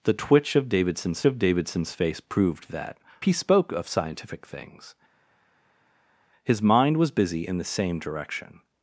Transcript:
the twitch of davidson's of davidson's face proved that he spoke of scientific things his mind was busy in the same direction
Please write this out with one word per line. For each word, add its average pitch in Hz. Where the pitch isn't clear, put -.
the 107
twitch -
of 135
davidson's 90
of 135
davidson's 87
face 82
proved -
that -
he 190
spoke 185
of 85
scientific -
things -
his 110
mind 120
was 160
busy 85
in 92
the 85
same 90
direction 78